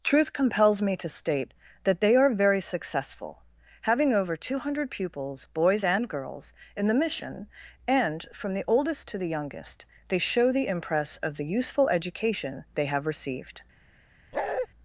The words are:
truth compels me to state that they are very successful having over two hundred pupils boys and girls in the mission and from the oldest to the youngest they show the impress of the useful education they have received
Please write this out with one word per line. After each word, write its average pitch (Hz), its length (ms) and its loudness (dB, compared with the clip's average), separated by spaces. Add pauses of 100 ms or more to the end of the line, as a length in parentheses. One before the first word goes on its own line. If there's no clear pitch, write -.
truth 294 300 2
compels 214 480 4
me 196 140 0
to 180 120 -6
state 147 460 0 (300)
that 190 180 2
they 214 160 6
are 269 160 6
very 196 300 4
successful - 800 -4 (400)
having 247 320 2
over 185 200 0
two 262 240 -4
hundred 285 320 -4
pupils 139 640 -8
boys 190 320 2
and 202 260 0
girls 135 460 -8 (220)
in 208 100 -2
the 220 80 2
mission 233 540 -2 (400)
and 185 440 0
from 196 220 -6
the 196 140 -4
oldest 277 400 2
to 202 100 -8
the 185 100 -4
youngest 151 580 -8 (220)
they 185 120 0
show 240 320 4
the 262 160 0
impress 160 480 -2
of 151 200 -6
the 147 100 -4
useful 247 440 2
education 175 760 -2 (120)
they 147 100 0
have 143 220 -2
received - 540 -6 (1200)